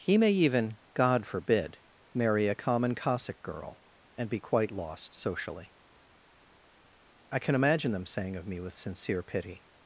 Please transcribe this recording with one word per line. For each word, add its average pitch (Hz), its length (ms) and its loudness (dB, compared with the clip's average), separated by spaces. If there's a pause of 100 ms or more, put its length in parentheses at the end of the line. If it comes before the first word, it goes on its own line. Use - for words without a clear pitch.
"He 196 160 4
may 220 140 6
even 127 480 4 (160)
(God 127 320 4
forbid) 95 500 0 (340)
marry 107 360 2
a 104 80 2
common 123 400 0
Cossack - 480 -4
girl, 78 420 -10 (320)
and 113 140 -4
be 117 80 -2
quite 110 320 0
lost 82 420 -6
socially" 87 640 -6 (1600)
I 139 60 -2
can 143 160 0
imagine 139 380 2
them 92 160 -4
saying 95 280 -4
of 90 120 -8
me 92 120 -6
with 90 160 -10
sincere 92 460 -4
pity! 90 460 -8 (180)